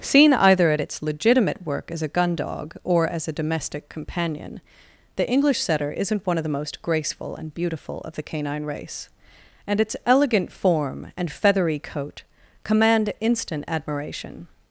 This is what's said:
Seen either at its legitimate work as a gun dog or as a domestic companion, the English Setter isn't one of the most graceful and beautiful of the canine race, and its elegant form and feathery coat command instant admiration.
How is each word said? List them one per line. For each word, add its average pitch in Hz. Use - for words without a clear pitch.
Seen 294
either 180
at 151
its -
legitimate 170
work 147
as 156
a 156
gun 175
dog -
or 170
as 165
a 160
domestic 156
companion, -
the -
English 277
Setter 151
isn't 202
one 175
of 160
the 156
most 147
graceful 151
and 156
beautiful 160
of 160
the 156
canine 147
race, -
and 202
its 214
elegant 240
form 143
and 175
feathery 180
coat -
command 220
instant 220
admiration. 156